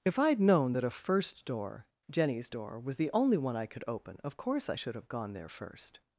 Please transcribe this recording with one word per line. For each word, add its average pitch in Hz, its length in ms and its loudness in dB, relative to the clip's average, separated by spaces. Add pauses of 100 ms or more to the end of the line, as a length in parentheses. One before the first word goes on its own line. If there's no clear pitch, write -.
"If 185 140 0
I'd 285 220 4
known 170 340 6
that 123 140 0
a 120 40 0
first - 540 0
door, 107 440 -6 (220)
Jenny's 143 400 0
door, 110 300 -8
was 131 160 -6
the 156 160 0
only 240 260 4
one 131 200 0
I 110 80 -2
could - 200 -12
open, 113 380 -6
of 143 140 -8
course 269 320 -4
I - 80 -4
should 117 200 -6
have 110 140 -12
gone 110 240 -6
there 85 160 -10
first. - 540 -14 (180)